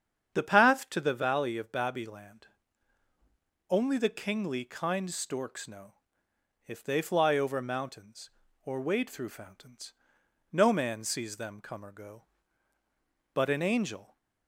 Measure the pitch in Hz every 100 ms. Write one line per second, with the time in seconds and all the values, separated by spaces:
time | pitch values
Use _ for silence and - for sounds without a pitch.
0 | _ _ _ 160 151 202 240 269 - 175
1 | 147 123 127 143 135 117 110 131 123 127
2 | 110 104 101 110 - _ _ _ _ _
3 | _ _ _ _ _ _ _ 185 262 269
4 | 220 - - 214 185 127 123 - 165 190
5 | 185 - - 131 127 - - 101 101 _
6 | _ _ _ _ _ _ - 113 - 143
7 | 156 170 156 143 139 135 123 127 135 -
8 | 101 - - _ _ _ - 131 135 214
9 | 247 - 117 - 98 98 127 120 - _
10 | _ _ _ _ _ 160 226 196 123 110
11 | 110 - 113 101 110 104 - 113 101 104
12 | 104 110 _ _ _ _ _ _ _ _
13 | _ _ _ - 135 143 180 240 170 98
14 | 104 _ _ _